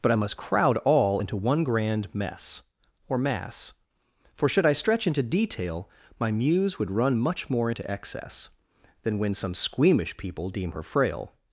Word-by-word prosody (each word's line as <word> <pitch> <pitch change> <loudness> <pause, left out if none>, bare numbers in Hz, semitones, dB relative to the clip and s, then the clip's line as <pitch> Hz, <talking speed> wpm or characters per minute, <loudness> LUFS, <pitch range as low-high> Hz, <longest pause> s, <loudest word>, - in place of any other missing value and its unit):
But - - +4
I - - +5
must 105 -2 -1
crowd - - +3
all 100 0 +4
into 105 +1 -4
one 130 +11 +2
grand 110 -5 -1
mess 100 -3 -6 0.5
Or 130 - 0
mass; 135 +1 -3 0.6
for 145 - +3
should 195 +3 +3
I 150 - +6
stretch 220 +9 +1
into 150 -5 +2
detail, 100 - -2 0.3
My 115 -1 0
Muse 170 - +2
would - - -2
run 120 +5 +2
much 160 +9 -1
more 120 -3 +1
into 115 -3 -4
excess, 100 0 -7 0.5
Than 105 -2 -1
when 105 -2 0
some 95 -3 -3
squeamish - - +3
people 90 -1 -7
deem 95 -3 -5
her - - -9
frail. - - -1
115 Hz, 170 wpm, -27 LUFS, 100-145 Hz, 0.6 s, I